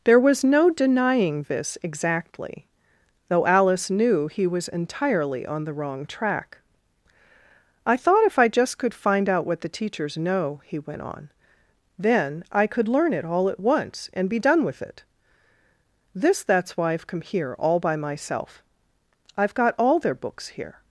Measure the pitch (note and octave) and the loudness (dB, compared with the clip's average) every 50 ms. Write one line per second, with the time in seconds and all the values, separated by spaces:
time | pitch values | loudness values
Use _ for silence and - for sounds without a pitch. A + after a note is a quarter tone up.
0 | _ A#3 A#3 B3 B3 C#4 C#4 - - C4 C#4+ D4 E4 F4+ D#4+ - C4+ C4+ B3+ B3+ | _ 8 6 8 8 6 4 4 4 4 6 6 6 4 4 4 2 4 4 4
1 | B3+ B3+ B3+ B3+ G3 D#3+ D3 D3 D3 _ C#3+ - D3 - - - - E3+ D3+ - | 4 2 2 2 2 0 0 -4 -4 _ -4 -4 -4 -6 -10 -8 -8 -8 -6 -4
2 | - E3+ E3 E3 E3+ _ - - - - - - _ _ _ _ _ _ _ _ | -2 -2 -2 -2 -4 _ -12 -12 -12 -12 -12 -16 _ _ _ _ _ _ _ _
3 | _ _ _ _ _ _ F3+ F3 - F3 F3+ F#3+ G3 F#3+ F#3 F#3 - - F#3 G3+ | _ _ _ _ _ _ 0 2 4 6 6 6 6 4 2 0 -2 -2 0 2
4 | A3+ B3 G#3+ D#3 D3 D#3 - - F#3+ F3 F3 F3+ E3+ - - E3+ E3+ - - - | 2 2 2 2 0 -2 -2 -2 -2 -2 -2 -4 -6 -4 -6 -6 -6 -6 -6 -4
5 | C#4+ C#4+ A#3 E3+ D3 C#3+ C3 B2 - - D3 D#3 D3+ D#3 D3 D3 D3 C#3+ C3+ C3+ | -2 0 0 0 0 -2 -4 -6 -6 -6 -6 -6 -6 -6 -6 -6 -6 -8 -8 -10
6 | D3 - - - A3+ G#3 F3+ - - _ - _ _ _ _ _ _ _ _ _ | -10 -12 -8 -4 -2 -2 -2 -4 -6 _ -20 _ _ _ _ _ _ _ _ _
7 | _ _ _ _ _ _ _ _ _ _ _ _ _ _ _ _ _ - A#3 B3 | _ _ _ _ _ _ _ _ _ _ _ _ _ _ _ _ _ 0 0 2
8 | - E4+ F#4 A4 A4+ G4 - C4+ A#3+ A#3 - A#3+ B3 - - - - A#3 - - | 4 4 4 6 4 4 4 4 2 4 4 2 0 0 -2 -4 -6 -6 -6 -2
9 | - G#3 G3 G3 G3+ F#3+ F#3+ F3 D3 - E3+ D#3+ - E3 - - A3 G#3 - - | 0 0 2 2 2 2 0 0 0 -2 -4 -4 -6 -12 -8 -6 -8 -8 -6 -6
10 | D3+ D3 - D#3+ D#3+ F3+ F#3+ F#3+ E3 C#3 D3 C#3+ _ _ - D3+ C#3+ - D3+ - | -8 -6 -6 -6 -4 -2 -2 -2 -2 -4 -6 -10 _ _ -10 -10 -10 -10 -14 -12
11 | - - - - D3 D3 _ _ _ _ _ _ _ _ _ _ _ _ _ - | -12 -12 -12 -14 -16 -20 _ _ _ _ _ _ _ _ _ _ _ _ _ -2
12 | F3 A3 B3 G#3+ D3+ C#3 D3 E3 - _ - G3+ G#3 G#3 - B3 A3+ G#3+ A#3+ C#4+ | 0 2 2 2 0 -2 -6 -10 -12 _ 0 0 0 0 0 -2 -2 0 0 0
13 | E4+ E4 A3 D3+ E3 E3 E3+ F3+ F#3+ F#3+ - - F#3 A#3 D4 C4+ - - - - | 2 0 0 -2 -4 -2 -2 0 0 0 -2 -2 0 0 0 0 -2 -6 -12 -16
14 | - - - F#3+ F#3 F#3+ A3+ A#3 - C4+ D#4+ E4+ B3 D3+ - - - - - - | -18 -10 -6 -4 -4 -2 -2 0 2 2 2 4 2 0 -4 -6 -12 -12 -12 -20
15 | _ _ _ _ _ _ _ _ _ _ _ _ _ _ _ _ _ _ _ _ | _ _ _ _ _ _ _ _ _ _ _ _ _ _ _ _ _ _ _ _
16 | _ _ _ F#3 A3 E4+ G4 - - - G3 F3+ F3+ - - - E3+ E3 D#3+ E3 | _ _ _ 0 0 0 0 0 0 0 0 0 0 -2 -6 -4 -2 -2 -2 -4
17 | - - - E3 - - - F#3 D3+ B2+ A#2+ - - D#3 E3+ F3 E3+ E3+ D#3 D3+ | -6 -8 -10 -10 -8 -4 -4 -4 -4 -4 -6 -2 0 0 0 0 0 -2 -2 -2
18 | D3+ D3 C#3+ D3 - - C3+ A#2 - - - - _ _ _ _ _ _ _ _ | -4 -6 -8 -8 -8 -6 -6 -6 -6 -10 -14 -20 _ _ _ _ _ _ _ _
19 | _ _ _ _ _ - _ - G3+ G3+ - - A#3+ A#3+ - - A#3 B3+ D#4 F4 | _ _ _ _ _ -12 _ -4 -4 -2 0 0 0 0 2 2 2 2 2 2
20 | - F3+ C3 - - A2+ _ - - - - - - D#2 - _ _ _ | 0 -2 -4 -4 -8 -10 _ -12 -18 -16 -12 -12 -12 -14 -14 _ _ _